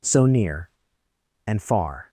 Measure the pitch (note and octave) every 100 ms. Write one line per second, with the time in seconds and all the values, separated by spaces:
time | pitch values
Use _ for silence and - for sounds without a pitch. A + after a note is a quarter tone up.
0 | - C#3 C3 C3 F#2 D2+ F2 _ _ _
1 | _ _ _ _ - G#2+ - A2 D#2+ C#2
2 | -